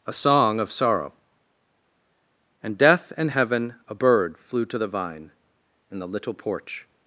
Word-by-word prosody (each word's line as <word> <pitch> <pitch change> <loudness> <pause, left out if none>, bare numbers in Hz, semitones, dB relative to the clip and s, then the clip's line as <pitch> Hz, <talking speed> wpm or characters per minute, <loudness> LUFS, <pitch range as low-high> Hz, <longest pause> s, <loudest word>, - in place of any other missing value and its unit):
A - - -6
SONG 140 -6 +3
OF 110 - -3
SORROW - - 0 1.5
AND 110 -1 -6
DEATH 165 - +5
AND 160 -1 -1
HEAVEN 120 -3 0
A 105 - -10
BIRD 120 -8 +3
flew 120 -2 -4
to 120 - -6
the 110 - -2
vine 85 -6 -8 0.6
in 100 - -12
the 90 -1 -9
little 105 +2 -7
porch. - - -8
110 Hz, 155 wpm, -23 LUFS, 100-130 Hz, 1.5 s, DEATH